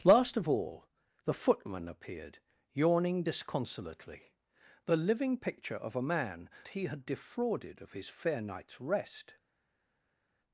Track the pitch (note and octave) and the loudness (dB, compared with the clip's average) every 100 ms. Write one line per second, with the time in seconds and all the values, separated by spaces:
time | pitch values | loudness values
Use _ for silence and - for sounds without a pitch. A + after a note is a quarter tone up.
0 | F3 A#3 B3 A3+ D#3 A#2+ E2 D#2+ - _ | 10 10 8 0 2 0 0 -8 -20 _
1 | _ _ - - - D#3 - F#2 E2+ E2 | _ _ -4 0 2 2 0 -6 -6 -10
2 | - E2+ D2+ - _ _ _ C3+ D#3+ E3+ | -10 -10 -10 -16 _ _ _ 2 4 4
3 | F3 F3+ E3 - - D3 A#2 - F2 D#2 | 2 0 -2 -4 -4 -4 -4 -6 -10 -12
4 | - D2+ - _ _ _ - - - E3 | -14 -16 -18 _ _ _ -20 -12 0 2
5 | E3+ A3+ C4 B3+ - - - G#2+ A2 B2 | 4 0 0 0 -4 -6 -8 -6 -4 -2
6 | C3+ E3+ A#2 E2+ E2 - - G3 F3 D3 | 0 0 -2 -6 -14 -18 -12 -8 -6 -8
7 | B2+ C3+ - - A#3+ D#3+ F2 C#2+ F#2+ G2 | -6 -8 -6 -4 -2 -2 -6 -14 -12 -12
8 | - - E3+ C3+ G#2 F#2 - - B2+ G3 | -12 -4 -2 -2 -4 -8 -12 -12 -4 -4
9 | - - - - _ _ _ _ _ _ | -4 -14 -20 -20 _ _ _ _ _ _
10 | _ _ _ _ _ | _ _ _ _ _